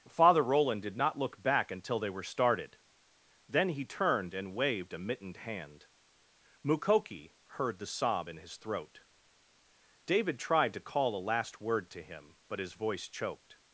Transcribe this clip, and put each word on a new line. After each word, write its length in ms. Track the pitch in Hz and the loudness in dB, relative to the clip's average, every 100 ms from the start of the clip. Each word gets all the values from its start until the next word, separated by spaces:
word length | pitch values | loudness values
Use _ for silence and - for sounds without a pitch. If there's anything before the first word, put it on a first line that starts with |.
| - | -10
Father 360 | - 165 165 | 8 8 8
Roland 380 | 123 143 139 107 | 6 4 4 0
did 160 | 101 104 | -4 0
not 200 | 147 - | -2 0
look 240 | 131 - | -4 -2
back 300 | 131 135 104 | 0 2 0
until 280 | 95 - 113 | -6 -4 -2
they 100 | 104 | -2
were 140 | 95 | -4
started. 540 | 90 - 123 104 71 - _ _ _ _ _ _ - | -8 2 2 2 -2 -16 _ _ _ _ _ _ -2
Then 220 | 139 190 | 0 0
he 160 | 143 | -2
turned 480 | 131 - 190 120 90 | -8 0 2 2 0
and 220 | 95 98 | -6 -6
waved 380 | 98 139 107 87 | -2 0 0 -6
a 60 | 87 | -8
mittened 380 | 98 127 95 85 | -6 -6 -8 -12
hand. 480 | 113 104 73 73 - _ _ _ _ _ _ _ | -10 -10 -12 -16 -20 _ _ _ _ _ _ _
Mukoki 720 | 139 156 - 214 - 87 78 _ _ | -2 0 4 2 2 -16 -16 _ _
heard 280 | - 127 95 | -4 -4 -4
the 60 | |
sob 440 | 98 - 123 98 82 | -8 -2 0 0 -4
in 100 | 80 | -12
his 180 | 85 - | -14 -14
throat. 460 | 110 98 76 - _ _ _ _ _ _ _ _ _ _ - | -6 -6 -6 -18 _ _ _ _ _ _ _ _ _ _ 0
David 340 | 196 190 131 | 0 0 -4
tried 340 | - 160 123 | 2 4 4
to 60 | - | -2
call 360 | - 143 131 101 | -4 0 0 0
a 60 | |
last 400 | 95 113 113 - | -2 -2 -2 -8
word 300 | 107 113 90 | -2 -2 -2
to 100 | 90 | -16
him, 360 | 76 80 73 - _ | -14 -16 -16 -20 _
but 100 | 98 | -6
his 160 | 92 | -6
voice 340 | - 110 95 - | -4 -4 -4 -8
choked. 500 | - 107 78 _ - _ | -6 -6 -6 _ -20 _